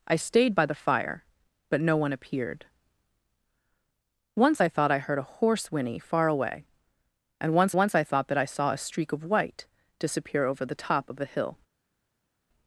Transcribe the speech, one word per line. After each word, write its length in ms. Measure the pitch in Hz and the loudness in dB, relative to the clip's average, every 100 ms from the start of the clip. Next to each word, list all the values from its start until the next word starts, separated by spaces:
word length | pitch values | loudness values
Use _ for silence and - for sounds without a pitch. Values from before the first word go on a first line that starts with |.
| - | 0
I 80 | |
stayed 400 | 165 - 233 254 | -2 2 4 4
by 100 | 190 | 2
the 100 | 147 | 0
fire, 500 | 151 - 123 85 - _ _ _ _ _ | 0 0 0 0 -8 _ _ _ _ _
but 120 | 143 | 0
no 140 | 165 | 2
one 180 | 156 147 | 2 0
appeared. 520 | 135 - 139 110 - - _ _ _ _ _ _ _ _ _ _ _ _ _ _ _ _ | -4 -6 -6 -4 -8 -16 _ _ _ _ _ _ _ _ _ _ _ _ _ _ _ _
Once 280 | - 269 311 | 2 2 4
I 80 | 170 | 2
thought 220 | - 147 | 2 2
I 80 | 139 | 0
heard 200 | 143 143 | 0 -4
a 200 | 135 - | -4 -2
horse 340 | 226 220 - | 0 0 -4
whinny 260 | 151 123 - | -6 -4 -8
far 300 | - 165 160 | -2 2 2
away, 360 | 147 123 - - _ _ _ _ _ _ _ | 2 -2 -6 -16 _ _ _ _ _ _ _
and 140 | 160 | 0
once 200 | 165 190 180 | 2 4 2
once 180 | 202 | 2
I 100 | 165 | 0
thought 240 | 151 139 135 | 0 -2 0
that 100 | 143 | -2
I 80 | |
saw 260 | 135 - 143 | -2 -2 -2
a 60 | - | -2
streak 340 | - - 156 | -6 -6 -4
of 120 | 147 | -6
white 440 | 160 208 - - - _ _ _ | -2 -2 -2 -10 -20 _ _ _
disappear 460 | 160 - - 147 | -4 -4 -4 -2
over 200 | 131 135 | -2 -2
the 100 | 131 | -6
top 340 | - - 151 - | -8 -2 -2 -2
of 100 | 135 | -10
a 60 | |
hill." 320 | 139 - 113 - _ _ _ _ _ _ _ _ _ _ | -6 -4 -6 -8 _ _ _ _ _ _ _ _ _ _